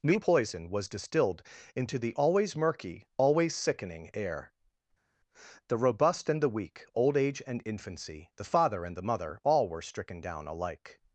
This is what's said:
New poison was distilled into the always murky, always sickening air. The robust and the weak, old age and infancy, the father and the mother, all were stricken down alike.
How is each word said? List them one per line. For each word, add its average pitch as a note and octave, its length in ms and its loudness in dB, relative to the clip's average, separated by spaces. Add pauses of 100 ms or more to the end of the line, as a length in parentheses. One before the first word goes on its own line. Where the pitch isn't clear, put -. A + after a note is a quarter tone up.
New F3+ 160 4
poison G#2+ 540 2
was G2+ 180 -4
distilled G2+ 540 0 (320)
into B2+ 240 -4
the A#2 160 -2
always F3+ 400 2
murky, D3+ 500 -2 (120)
always D3+ 400 4
sickening E2+ 560 -4
air. E2+ 400 -6 (1160)
The A#2 120 0
robust C3 500 4
and D3+ 140 2
the B2+ 100 2
weak, G#2 400 -6
old C#3 240 4
age C#3 300 0
and A#2+ 180 -6
infancy, F2+ 720 -8
the G2+ 100 -8
father A#2+ 400 2
and F2 100 -8
the F2+ 140 -4
mother, F#2 340 -4
all C#3 240 4
were E2 140 -8
stricken F2+ 400 -10
down D#2 260 -8
alike. E2 540 -8 (140)